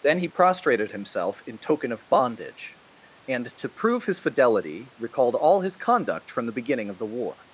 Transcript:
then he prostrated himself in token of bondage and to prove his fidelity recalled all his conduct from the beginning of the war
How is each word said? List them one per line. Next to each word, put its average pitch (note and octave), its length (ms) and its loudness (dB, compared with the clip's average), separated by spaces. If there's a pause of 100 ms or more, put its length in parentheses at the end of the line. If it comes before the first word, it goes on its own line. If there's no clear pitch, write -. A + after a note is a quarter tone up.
then D#3 180 4
he F3 80 -2
prostrated E3 640 2
himself G2+ 540 -4
in A2+ 120 -12
token C#3+ 340 -2
of - 180 -10
bondage - 680 0 (500)
and B2 180 -4 (120)
to C#3 100 -8
prove A#3 380 -2
his F#3 120 -2
fidelity A2+ 800 0
recalled A#2+ 380 0
all F3 240 4
his F#3 160 -4
conduct C3 540 -2
from A#2+ 160 -4
the A#2 60 -6
beginning A#2 380 -4
of F#2 80 -12
the A2 80 -6
war A2 480 -8